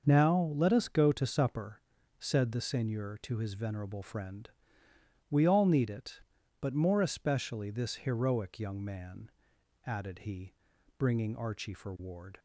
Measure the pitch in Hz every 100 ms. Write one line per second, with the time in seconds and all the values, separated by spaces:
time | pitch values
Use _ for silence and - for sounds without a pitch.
0 | - 143 151 180 165 147 175 233 - -
1 | 147 143 131 - 131 - 104 107 _ _
2 | _ _ - 143 123 120 - 131 113 107
3 | 101 107 - 113 110 98 113 107 101 104
4 | - 110 95 101 117 _ _ _ _ _
5 | _ _ _ 147 160 202 196 151 110 101
6 | - - - _ _ _ 139 139 170 208
7 | 180 - 147 139 - 113 104 107 120 -
8 | - 117 131 123 98 - 104 98 101 98
9 | 90 92 110 _ _ _ _ _ - 107
10 | 98 87 107 92 95 _ _ _ _ _
11 | 131 117 107 120 117 104 - 92 101 92
12 | 92 87 92 98